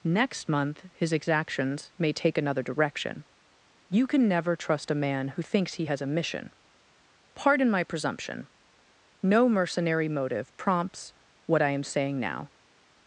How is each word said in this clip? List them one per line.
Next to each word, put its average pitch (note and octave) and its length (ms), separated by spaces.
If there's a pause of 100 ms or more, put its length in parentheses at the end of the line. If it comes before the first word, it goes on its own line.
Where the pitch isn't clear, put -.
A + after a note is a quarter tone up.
"Next G3 460
month D3 440
his E3 200
exactions D3+ 800
may D#3 160
take D#3 240
another C#3 280
direction. C#3+ 600 (680)
You A#3+ 160
can C4 200
never F3 280
trust - 340
a D3 60
man C#3 340
who D#3+ 140
thinks F#3+ 320
he E3 100
has C#3+ 160
a C#3 60
mission. D3+ 460 (840)
Pardon C4+ 340
my F#3+ 140
presumption. C#3+ 640 (760)
No A3 260
mercenary E3+ 600
motive C3 480
prompts - 580 (320)
what D#3 160
I C#3+ 80
am C#3+ 120
saying C#3 380
now." D#2+ 300 (560)